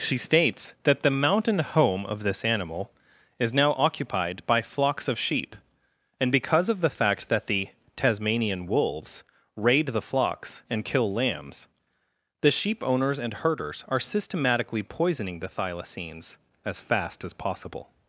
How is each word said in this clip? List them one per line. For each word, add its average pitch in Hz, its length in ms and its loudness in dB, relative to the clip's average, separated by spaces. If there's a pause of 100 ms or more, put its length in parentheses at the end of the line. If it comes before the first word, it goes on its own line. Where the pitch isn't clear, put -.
She - 160 -2
states - 640 2
that 143 200 4
the 143 100 4
mountain 180 480 2
home 101 480 2
of 104 160 -4
this 101 200 0
animal 98 460 -2 (480)
is 117 160 -2
now 143 200 4
occupied 104 720 -2
by 117 160 4
flocks - 440 0
of - 120 -2
sheep, - 360 -4 (640)
and 127 120 2
because 160 380 4
of 202 120 -2
the 165 80 2
fact - 400 0
that 110 160 2
the 98 240 -2 (260)
"Tasmanian 107 720 0
wolves" 90 600 -2 (320)
raid 131 320 4
the 113 120 0
flocks - 680 -2
and 107 160 -2
kill 113 260 0
lambs, 92 560 -4 (720)
the 147 100 6
sheep 208 320 -2
owners 131 360 0
and 120 160 -6
herders - 540 -4
are 131 120 0
systematically 123 840 0
poisoning 101 580 -2
the 92 100 -6
thylacines 87 880 -8 (260)
as 95 160 -4
fast - 420 -2
as 85 120 -8
possible. - 560 -6 (180)